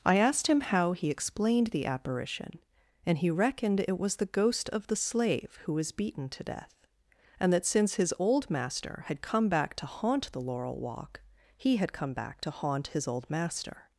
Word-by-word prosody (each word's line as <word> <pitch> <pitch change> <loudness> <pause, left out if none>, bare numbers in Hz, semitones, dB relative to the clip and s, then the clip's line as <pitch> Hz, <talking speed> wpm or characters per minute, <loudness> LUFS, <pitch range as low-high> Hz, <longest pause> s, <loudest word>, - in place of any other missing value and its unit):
"I 185 - +7
asked 250 +10 +5
him 300 -2 +6
how 180 -8 +3
he 170 -4 -1
explained 225 - +2
the 155 -11 -2
apparition 130 -1 -4 0.5
and 170 -3 +2
he 175 - +3
reckoned 210 +2 +2
it 190 -1 -1
was 195 +1 0
the 210 - 0
ghost 210 +5 +2
of 220 0 -4
the 220 - 0
slave 230 +2 0
who 165 - -3
was 155 0 -1
beaten 150 -10 -5
to - - -10
death, - - -10 0.6
and 185 -1 +4
that 175 0 +3
since 210 0 +4
his 185 -6 +2
old 245 +10 +3
master 130 -5 -4
had 150 -3 -5
come 220 -1 +2
back 155 -5 +1
to - - -6
haunt 255 +5 -1
the 130 - -6
laurel 125 0 -5
walk, - - -9 0.3
he 260 -2 +3
had 180 -5 -1
come 140 -3 -4
back - - -8
to 155 - -3
haunt 145 -2 -3
his 150 -5 -3
old 125 +2 -4
master. 165 +2 -4
180 Hz, 195 wpm, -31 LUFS, 150-220 Hz, 0.6 s, I